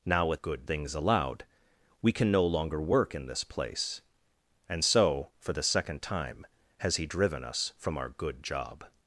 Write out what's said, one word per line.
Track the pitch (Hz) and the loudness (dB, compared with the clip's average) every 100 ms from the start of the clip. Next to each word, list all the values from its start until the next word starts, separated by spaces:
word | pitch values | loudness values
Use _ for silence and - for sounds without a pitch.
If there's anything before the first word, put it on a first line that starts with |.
Now, | 92 87 | 2 2
with | 82 | 4
good | 80 - 69 | 0 -4 -6
things | 69 78 73 | -4 -4 -2
allowed, | 76 85 110 67 64 - _ _ _ _ _ | 0 2 2 0 -6 -16 _ _ _ _ _
we | 110 | 0
can | - 110 | 4 4
no | 98 87 | 6 4
longer | 80 80 78 | 2 0 -2
work | 78 135 101 78 | 2 2 2 -4
in | 65 | -6
this | 62 | -8
place, | - - 60 - - - _ _ _ _ _ _ - | -6 -6 -4 -4 -6 -8 _ _ _ _ _ _ -6
and | 85 | -2
so, | - 117 92 69 - _ | 4 6 6 4 -6 _
for | - | -6
the | 71 | -2
second | - 98 - 76 | 0 0 -2 -8
time, | - 92 67 - - _ _ _ | -4 -4 -4 -10 -20 _ _ _
has | 95 - | -2 -2
he | 78 | -4
driven | 87 98 69 | 0 0 0
us | 60 - - _ | -6 -6 -6 _
from | - 76 | -4 -4
our | 64 | -6
good | - 80 65 | -4 -6 -6
job." | - 69 62 - - _ | -6 -6 -6 -12 -20 _